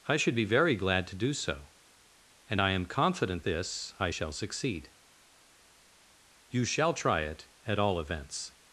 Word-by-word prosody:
"I 145 - +4
should 145 - +3
be 115 -1 +3
very 130 - +5
glad 95 -2 +2
to 95 - -11
do 120 +9 0
so, 75 - -4 0.8
and 100 - +2
I 95 -1 +5
am 95 -1 0
confident 90 - +1
this - - -3
I - - +1
shall - - -4
succeed." - - -4 1.6
"You 125 0 +1
shall 155 +8 +3
try 80 - +2
it, 75 +1 -8 0.2
at 100 - -1
all 100 -4 +2
events." 75 - -7
100 Hz, 160 wpm, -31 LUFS, 90-125 Hz, 1.6 s, very